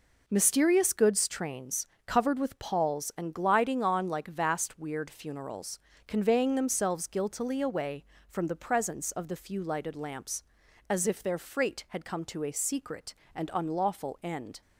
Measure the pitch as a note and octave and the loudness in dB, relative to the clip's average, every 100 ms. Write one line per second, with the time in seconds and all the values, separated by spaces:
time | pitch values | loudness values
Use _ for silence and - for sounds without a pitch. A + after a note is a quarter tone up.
0 | _ _ _ G3+ - C4+ D#4+ F4+ F#4 - | _ _ _ 4 6 6 6 6 4 4
1 | G#3+ G3+ - - E3 C3 B2+ - - _ | 4 4 0 -2 -6 -8 -6 -6 -6 _
2 | - A#3+ B3 C4 C4+ - - F#3 D#3 D3 | 2 2 4 0 -2 -6 -2 2 2 0
3 | - - E3+ D#3+ F#3+ G#3+ A#3+ C4 G3+ F#3 | -6 -6 -6 0 4 4 4 2 2 2
4 | F#3 D#3 D#3 D#3+ D#3+ E3 - - D#3+ D3+ | 0 -4 -6 0 0 2 -2 -4 -6 -4
5 | D3+ - D#3 C#3 C3+ G#2 - - _ - | -6 -8 -10 -8 -8 -8 -10 -12 _ -20
6 | - G#3+ G3+ A#3 C4 C4+ C4 - F#3+ F3 | -4 2 4 4 4 2 2 2 0 0
7 | - G3 G#3 - A#3+ C4+ C#4 F3+ C#3+ C#3+ | -2 -2 -2 -2 -4 -2 0 -2 -4 -6
8 | - - - - E3+ E3 - A#3+ A3+ D3+ | -12 -20 -8 -4 -2 -4 0 0 0 -4
9 | - - E3+ F3 - G3 E3 D3+ D#3 D3 | -6 -6 -6 -8 -6 -6 -2 -2 -4 -6
10 | D3+ C3+ - - _ _ _ _ _ F#3+ | -8 -8 -8 -8 _ _ _ _ _ 2
11 | F#3 F#3 F#3+ E3+ - - A#3+ - - F#3 | 2 0 -2 -2 -4 0 0 0 -10 -10
12 | - E3+ D#3+ D#3+ D3 D3 - - - D#3+ | -6 -6 -4 -4 -4 -2 -2 -2 -6 -10
13 | - - _ - D#3+ F3+ D#3+ E3 G3 F#3+ | -10 -18 _ -6 -2 -2 0 2 0 0
14 | C#3 - E3+ D#3 A2 - _ | -8 -6 -6 -6 -8 -14 _